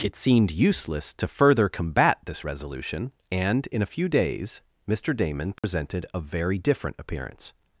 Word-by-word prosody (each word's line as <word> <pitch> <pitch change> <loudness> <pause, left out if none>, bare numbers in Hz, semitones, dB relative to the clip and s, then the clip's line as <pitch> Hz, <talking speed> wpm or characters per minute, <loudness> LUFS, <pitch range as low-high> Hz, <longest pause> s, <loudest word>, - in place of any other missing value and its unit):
It 100 -1 -2
seemed 120 -6 +6
useless 80 - +2
to - - -2
further 140 -8 +5
combat 80 -4 +3
this - - -8
resolution, 70 - -6 0.2
and, 100 +9 +1
in 110 -3 -1
a 100 - -6
few 180 +3 -2
days 150 -5 0 0.3
Mister 110 +8 0
Damon 80 - -3
presented 90 -4 -4
a 90 - -4
very 85 +5 -2
different 90 - -1
appearance. - - -7
95 Hz, 155 wpm, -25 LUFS, 80-115 Hz, 0.3 s, seemed